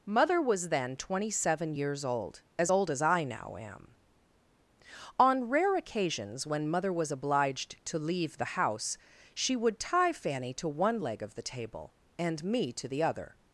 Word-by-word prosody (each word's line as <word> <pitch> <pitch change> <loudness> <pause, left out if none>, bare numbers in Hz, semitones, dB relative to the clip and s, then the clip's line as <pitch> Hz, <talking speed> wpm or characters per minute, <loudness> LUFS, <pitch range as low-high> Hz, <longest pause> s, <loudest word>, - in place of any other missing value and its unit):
Mother 310 - +5
was 200 - +1
then 130 -4 -1
twenty 190 +7 -2
seven 165 -5 +1
years 145 -1 -3
old, 125 -2 -4
as 170 +2 +3
old 190 -3 +4
as 140 - -1
I 165 +1 +4
now 125 - -9
am. - - -15 1.2
On 260 0 +7
rare 320 +11 +4
occasions 160 - -2
when 150 0 -2
mother 180 +3 0
was 165 -3 -1
obliged 140 -2 0
to 165 - -2
leave 165 0 -2
the - - -4
house - - 0 0.3
she 260 -1 +1
would 230 -2 +1
tie 355 -1 +3
Fanny 130 - -4
to 165 - -4
one 200 +9 +1
leg 110 - -5
of 105 0 -11
the 115 - -10
table, 115 -3 -9 0.2
and 165 -2 -2
me 205 - 0
to 130 - -7
the 135 +4 -2
other. 160 - -2
165 Hz, 175 wpm, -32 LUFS, 140-210 Hz, 1.2 s, On